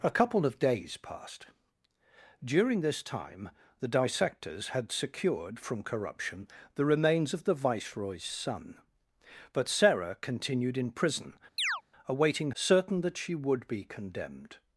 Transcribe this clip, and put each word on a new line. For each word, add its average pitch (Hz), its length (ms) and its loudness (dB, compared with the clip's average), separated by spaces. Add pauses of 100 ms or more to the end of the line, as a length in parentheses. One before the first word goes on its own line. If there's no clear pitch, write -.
A - 60 4
couple 226 380 4
of 120 100 -2
days 127 400 0
passed. - 480 -14 (960)
During 190 380 2
this 151 220 0
time 90 480 -8 (300)
the 127 60 -4
dissectors 104 840 0
had 120 220 -4
secured 117 680 -2
from 107 240 -6
corruption 101 640 -6 (260)
the 143 120 2
remains 156 500 4
of 170 80 -8
the 196 100 4
viceroy's 107 720 -2
son; - 580 -8 (720)
but 127 160 0
Sarah 98 500 4
continued 123 560 -2
in 127 140 -2
prison, - 460 -2 (720)
awaiting 147 480 2
certain 185 460 4
that 175 140 -2
she - 200 -6
would 135 320 0
be 104 160 -4
condemned. 78 760 -10 (200)